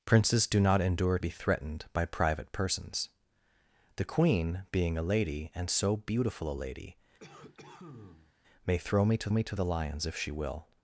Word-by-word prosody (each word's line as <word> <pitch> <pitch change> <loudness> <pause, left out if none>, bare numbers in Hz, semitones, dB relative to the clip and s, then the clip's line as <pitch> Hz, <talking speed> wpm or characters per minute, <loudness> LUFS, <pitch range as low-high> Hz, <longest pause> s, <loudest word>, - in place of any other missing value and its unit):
Princes 115 -1 +6
do 105 - +3
not 100 -1 +5
endure 90 0 +2
be 85 -2 -4
threatened 75 -2 -2
by 85 - 0
private 80 -4 -1
persons. - - -2 0.9
The - - -2
Queen, 95 - +2
being 85 -3 0
a 80 - -2
lady, 85 -5 -1
and 90 0 -5
so 105 +1 +3
beautiful 105 - -2
a 70 - -7
lady, - - -10 1.7
may 90 -1 +3
throw 100 +3 +2
me 110 +1 +4
to 105 - -5
me 110 +1 +3
to 105 - -7
the 95 - 0
lions 80 -3 -3
if 80 - -6
she - - -3
will." 75 0 -6
90 Hz, 165 wpm, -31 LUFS, 80-105 Hz, 1.7 s, Princes